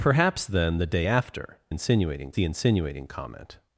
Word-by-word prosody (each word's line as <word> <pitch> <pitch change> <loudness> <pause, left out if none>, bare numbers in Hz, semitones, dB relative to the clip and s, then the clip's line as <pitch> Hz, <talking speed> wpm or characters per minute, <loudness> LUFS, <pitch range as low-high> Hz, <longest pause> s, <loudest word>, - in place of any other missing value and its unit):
"Perhaps, 170 +6 +3
then, 85 -6 0
the 90 - -1
day 85 0 0
after?" 125 +4 -2
insinuating 80 - -1
the 95 - 0
insinuating 80 - -1
comment. - - -14
90 Hz, 145 wpm, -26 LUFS, 80-120 Hz, -, Perhaps